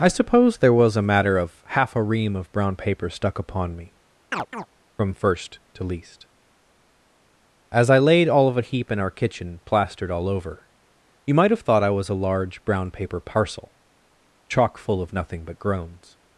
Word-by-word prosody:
I - - +8
suppose 240 +3 +4
there 125 -2 +6
was 115 -2 +5
a 105 -1 +1
matter 100 -1 +3
of 85 -2 -4
half - - 0
a - - +1
ream 110 -1 -1
of 95 -1 -9
brown 100 -1 -2
paper 95 +1 -4
stuck - - -4
upon 90 -2 -6
me, 85 +1 -18 1.0
from 100 -3 -2
first - - -2
to - - -11
least. 90 -2 -10 1.5
As 120 +3 +4
I 135 - +9
laid 165 +4 +6
all 140 -2 +6
of 125 -1 0
a - - +3
heap 125 0 -5
in 100 - -2
our 95 -1 -2
kitchen, 85 +1 -6
plastered 100 -3 -1
all 90 +1 -4
over, 95 -3 -7 0.6
you 145 - 0
might 175 +7 +6
have 230 - +1
thought 110 -3 +3
I 100 - +3
was 100 0 -2
a 100 - -2
large 95 -1 -3
brown 95 -4 -2
paper 90 -2 -8
parcel, 85 - -4 0.8
chock - - +2
full 100 -3 -3
of 90 +1 -8
nothing 90 -3 -7
but 85 - -14
groans. 90 -4 -7
100 Hz, 185 wpm, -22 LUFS, 90-120 Hz, 1.5 s, I